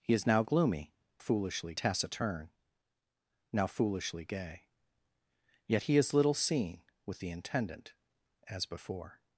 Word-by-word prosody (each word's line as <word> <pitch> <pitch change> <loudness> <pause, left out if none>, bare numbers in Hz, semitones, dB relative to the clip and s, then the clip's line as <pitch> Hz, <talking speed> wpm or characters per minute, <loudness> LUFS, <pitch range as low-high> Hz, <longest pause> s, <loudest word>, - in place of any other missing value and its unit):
He 115 - +2
is 115 - +2
now 110 -1 +6
gloomy 110 - +2 0.3
foolishly 95 -6 -2
taciturn, 80 -1 -1 1.0
now - - +2
foolishly 95 -6 -2
gay, 90 -2 -8 1.0
yet 110 -2 +2
he 145 - +4
is 145 -1 +5
little 145 0 +6
seen 90 - 0 0.2
with - - -8
the 95 - -6
Intendant, 85 0 -5 0.5
as - - -3
before. - - -10
100 Hz, 120 wpm, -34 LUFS, 85-120 Hz, 1.0 s, now